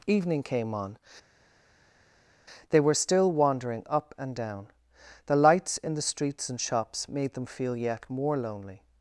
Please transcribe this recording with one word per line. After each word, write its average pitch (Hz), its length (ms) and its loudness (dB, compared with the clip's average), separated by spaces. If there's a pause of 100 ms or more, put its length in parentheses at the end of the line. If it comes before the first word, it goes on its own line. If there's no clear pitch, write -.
Evening 175 340 2
came 113 320 -2
on; 101 240 -6 (1700)
they 156 100 8
were 147 140 4
still 185 360 4
wandering 131 540 0
up - 320 -4
and 135 180 -8
down. 107 340 -8 (580)
The 143 100 4
lights 156 400 6
in 160 160 -4
the 151 80 -2
streets - 480 -4
and 123 100 -6
shops - 480 -4
made 139 280 -4
them 127 100 -6
feel 123 320 -4
yet 117 300 -6
more 139 300 -2
lonely. 101 460 -8 (180)